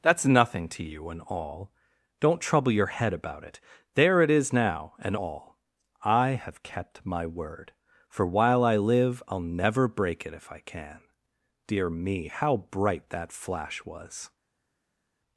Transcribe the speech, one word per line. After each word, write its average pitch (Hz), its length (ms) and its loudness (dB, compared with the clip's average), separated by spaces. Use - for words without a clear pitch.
"That's 165 240 2
nothing 120 440 4
to - 140 -10
you, 78 260 -10
and 82 120 -10
all' 82 500 -8
don't 165 220 2
trouble 131 300 2
your 104 160 4
head 110 260 -2
about 76 300 -10
it. - 160 -18
There 175 260 6
it 156 80 6
is 147 220 4
now, 92 480 0
and 95 160 -4
all' 87 440 -8
I 120 280 4
have - 320 -8
kept - 420 -12
my 85 220 -4
word; 82 460 -10
for - 180 0
while 120 380 4
I 113 120 4
live, 123 520 2
I'll 95 120 -4
never 98 480 0
break 90 380 -2
it 80 80 -12
if - 180 -18
I 85 80 -14
can. 76 400 -14
Dear 95 240 0
me, 87 380 -4
how 147 280 0
bright 98 540 -2
that 85 220 -8
flash - 520 -8
was!" - 460 -16